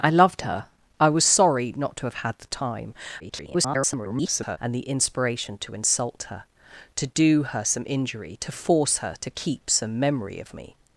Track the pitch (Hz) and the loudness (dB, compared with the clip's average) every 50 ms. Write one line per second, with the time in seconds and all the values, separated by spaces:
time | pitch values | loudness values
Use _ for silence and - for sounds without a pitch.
0 | - 156 160 175 180 180 - - - 113 85 98 - _ _ _ _ _ _ _ | 4 6 8 8 6 6 6 -4 -6 -4 -4 -6 -8 _ _ _ _ _ _ _
1 | 156 156 151 165 156 - - - 190 175 139 123 123 120 - 139 143 - - - | 4 4 6 4 4 6 6 6 6 6 6 2 0 -2 -4 -4 -4 -4 -6 -6
2 | - 120 - - - 117 - _ - _ - - 139 120 113 107 113 113 - - | -8 -6 -6 -4 -6 -6 -6 _ -10 _ -6 -4 -4 -4 -4 -6 -10 -12 -14 -14
3 | - - - - - - - - 147 - - 180 175 - - - 135 - - 127 | -14 -14 -14 -14 -14 -12 -12 -12 -12 -4 -2 -2 0 0 0 0 0 0 -2 -4
4 | 104 98 107 135 160 - - - - - 92 - - 120 120 123 - - 139 135 | -6 -4 -2 -2 -2 -2 -2 -4 -4 -6 -6 -4 -4 -4 -4 -4 -4 -4 -2 -2
5 | - - - 131 127 120 120 117 - - 101 101 - - 107 107 107 - - - | -2 -2 -2 -2 -2 -2 -2 -4 -8 -10 -10 -12 -12 -12 -10 -4 -2 0 0 0
6 | 123 120 - _ - - 98 95 - _ _ _ _ - - - - _ _ - | -2 -6 -6 _ -14 -12 -12 -14 -14 _ _ _ _ -20 -20 -20 -20 _ _ -6
7 | 147 131 _ - 160 156 156 151 143 - - 113 107 - - 123 - - 139 135 | -6 -4 _ 4 6 6 6 4 2 0 -4 -4 -2 -2 -2 -2 -2 -2 -2 -2
8 | 131 123 - 110 95 78 98 - - - - - - - 175 156 147 - - - | -2 -2 -6 -10 -12 -12 -12 -10 -8 -8 -8 -4 2 4 4 4 4 2 0 -2
9 | - 95 82 - - 135 _ - - 175 135 - _ - - - 117 110 113 117 | -2 -6 -6 -6 -10 -10 _ -4 -4 -2 -4 -4 _ 0 0 0 0 -2 -2 2
10 | 139 143 147 127 101 98 92 87 - - - 80 - - - _ _ _ _ | 2 2 2 0 -2 -6 -8 -10 -12 -12 -14 -16 -16 -16 -20 _ _ _ _